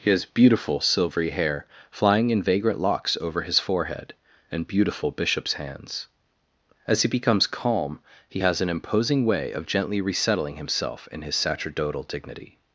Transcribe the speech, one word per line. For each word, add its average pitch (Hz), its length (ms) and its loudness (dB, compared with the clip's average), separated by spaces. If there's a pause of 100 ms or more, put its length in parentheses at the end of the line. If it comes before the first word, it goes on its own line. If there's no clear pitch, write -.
He 104 60 4
has 95 160 2
beautiful 113 560 6
silvery 85 520 0
hair, 76 340 -2 (260)
flying 107 380 4
in 110 120 2
vagrant 101 380 0
locks 95 400 -2
over 85 220 -4
his 82 180 -2
forehead, 82 540 -4 (360)
and 82 160 -4
beautiful 90 460 2
bishop's - 440 -4
hands. - 520 -10 (800)
As 113 160 2
he 117 60 2
becomes 117 380 2
calm 82 520 -4 (300)
he 98 120 -4
has 92 220 2
an 92 80 2
imposing 113 560 0
way 78 280 0
of 69 120 -6
gently 98 380 -2
resettling 92 540 0
himself 71 540 -6
in 76 120 -10
his 76 120 -6
sacerdotal 73 680 -2
dignity. - 560 -8 (160)